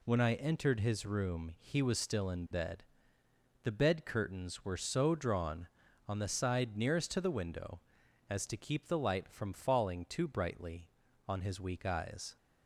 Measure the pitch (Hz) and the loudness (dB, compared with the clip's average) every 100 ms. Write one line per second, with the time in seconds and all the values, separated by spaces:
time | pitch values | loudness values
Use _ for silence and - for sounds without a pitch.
0 | - 120 120 - 143 160 143 117 110 107 | 4 6 6 4 0 2 2 4 2 0
1 | 104 104 95 85 82 80 - 143 131 110 | 0 0 0 0 -4 -10 -2 2 2 2
2 | - 107 95 87 87 87 80 90 - _ | 0 0 0 -2 -2 -2 -2 -6 -14 _
3 | _ _ _ _ _ _ 123 107 147 165 | _ _ _ _ _ _ -6 2 4 4
4 | - 113 101 95 90 - 101 92 - 131 | 0 0 0 -2 -6 -6 -4 -4 0 2
5 | 147 165 135 98 80 78 87 _ - _ | 2 2 2 2 0 -4 -10 _ -20 _
6 | - 104 98 - 131 123 123 104 120 165 | -6 -2 -2 0 2 2 0 0 2 2
7 | - 196 185 127 85 82 - - _ _ | 0 -2 0 -2 -2 -6 -10 -12 _ _
8 | _ _ _ 101 - 110 - 147 - 170 | _ _ _ -4 -4 -8 -4 -6 -2 0
9 | 117 92 - - 101 92 - 131 101 90 | 2 0 -2 -6 -6 -2 2 2 2 -2
10 | 85 - 170 104 87 - 85 82 82 _ | -4 -2 -2 0 -2 -2 -10 -10 -14 _
11 | _ _ - 95 95 95 92 90 98 85 | _ _ -4 -2 -2 -4 -4 -4 -2 -2
12 | 92 - - - _ _ | -4 -8 -12 -14 _ _